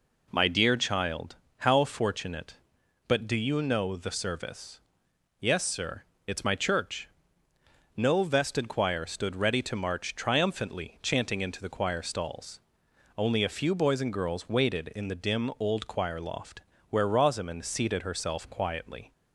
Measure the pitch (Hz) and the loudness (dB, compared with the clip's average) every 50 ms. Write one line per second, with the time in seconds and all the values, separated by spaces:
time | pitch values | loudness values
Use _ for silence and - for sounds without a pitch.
0 | _ _ _ _ _ _ - 85 90 92 87 101 107 120 123 120 - - 101 95 | _ _ _ _ _ _ 2 4 4 4 6 6 6 6 4 2 0 0 0 0
1 | 90 85 80 78 82 85 - - _ _ _ _ - 127 131 139 143 - - - | 0 0 -2 -4 -8 -12 -14 -20 _ _ _ _ 4 6 6 6 4 2 0 0
2 | 120 104 98 - - 92 87 78 - - - _ _ _ _ _ _ _ _ _ | 0 0 0 -2 -6 -6 -8 -8 -10 -12 -20 _ _ _ _ _ _ _ _ _
3 | _ - 123 110 117 107 120 110 110 131 147 147 151 139 123 110 98 92 95 90 | _ 0 2 2 2 0 0 0 0 0 0 0 2 2 2 2 2 0 -4 -4
4 | 87 92 - - - 95 87 82 - - - - - - - - _ _ _ _ | -6 -6 -6 -4 -4 -4 -4 -4 -6 -10 -10 -12 -16 -18 -18 -20 _ _ _ _
5 | _ _ _ _ _ _ _ _ 95 110 151 180 - - - - 90 - - - | _ _ _ _ _ _ _ _ 0 2 2 2 0 -4 -4 -4 -6 -6 -8 -12
6 | - _ _ _ _ - 98 - - 101 98 - - - 196 170 104 - - - | -16 _ _ _ _ -6 -6 0 2 0 2 2 2 0 0 0 0 -4 -10 -12
7 | - _ _ _ _ _ _ _ _ _ _ _ _ _ _ _ _ _ _ - | -12 _ _ _ _ _ _ _ _ _ _ _ _ _ _ _ _ _ _ 2
8 | 113 131 156 190 190 165 139 139 143 - - 139 120 110 - - 101 92 90 82 | 2 4 4 4 2 4 2 2 2 2 -2 -4 -4 -2 2 2 2 4 2 0
9 | 80 - - - 104 98 90 92 101 107 113 127 123 - 123 101 92 90 90 87 | -4 -6 -6 -4 -4 -4 0 2 2 2 2 2 0 -2 -4 -2 -2 -2 -2 -2
10 | - - - - - - 120 143 170 196 180 - 107 95 - 90 80 - - - | -4 -8 -10 -4 -2 2 2 4 2 2 0 -4 -6 -6 -6 -8 -10 -10 -12 -8
11 | - - 147 127 117 - 107 98 95 92 87 - - 90 - - 101 92 90 85 | -2 0 2 2 2 0 -2 -2 -2 -4 -6 -8 -10 -10 -4 -2 -2 -2 -2 -4
12 | 82 - - - 85 76 - - - - - - _ _ _ _ _ _ _ _ | -6 -4 -4 -4 -4 -4 -6 -10 -12 -16 -16 -18 _ _ _ _ _ _ _ _
13 | _ _ _ - 104 117 117 110 104 95 - - 139 160 196 180 160 143 139 127 | _ _ _ 0 0 2 4 4 2 2 0 0 0 0 2 4 4 2 4 2
14 | 135 123 98 98 92 85 85 90 - - 107 123 135 123 95 85 80 - - 104 | 0 -2 0 0 -2 -2 -2 -4 -4 0 2 4 4 4 2 -2 -6 -6 -8 -6
15 | 101 98 95 90 90 104 - 113 117 131 - _ 107 104 110 110 107 - - 107 | -4 -4 -4 -2 0 0 0 0 0 -4 -2 _ 0 0 0 0 -2 -4 -2 -2
16 | 92 87 82 82 85 82 - - - - - - _ _ _ _ _ _ - 107 | -2 -2 -2 -4 -6 -6 -6 -8 -10 -14 -18 -20 _ _ _ _ _ _ 2 2
17 | 104 101 104 120 143 151 127 110 92 85 85 85 - - - - 117 107 101 90 | 4 4 6 6 6 4 4 0 -6 -6 -6 -6 -6 -6 -2 -2 0 0 0 0
18 | - 92 87 - - 85 80 82 - - - - 98 85 82 80 - - - 64 | -2 -4 -4 -2 -2 -2 -4 -4 -6 -8 -4 -2 -2 -2 -2 -6 -8 -10 -14 -14
19 | - - _ _ _ _ | -14 -16 _ _ _ _